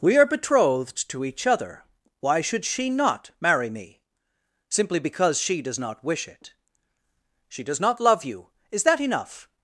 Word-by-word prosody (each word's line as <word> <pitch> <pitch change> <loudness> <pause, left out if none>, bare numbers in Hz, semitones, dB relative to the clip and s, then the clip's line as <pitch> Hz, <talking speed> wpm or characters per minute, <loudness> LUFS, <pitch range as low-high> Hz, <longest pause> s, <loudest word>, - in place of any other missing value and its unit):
'We 355 -5 +5
are 285 - +10
betrothed 135 - +1
to 130 0 -6
each 135 - -6
other. 245 -2 0 0.4
Why - - +2
should 230 -1 -3
she 260 0 -1
not 275 +2 0
marry 145 -9 +3
me?' 105 -5 -14 0.7
'Simply 200 -5 +1
because 165 0 0
she 185 -2 0
does 130 0 -5
not 110 -3 -8
wish 160 +2 -3
it. - - -21 1.0
She - - -10
does 145 +5 -4
not 240 +2 +2
love 230 -6 +5
you. 95 -9 -11 0.2
Is 205 - 0
that 320 -2 +5
enough? 265 -3 -4
180 Hz, 170 wpm, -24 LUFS, -, 1.0 s, are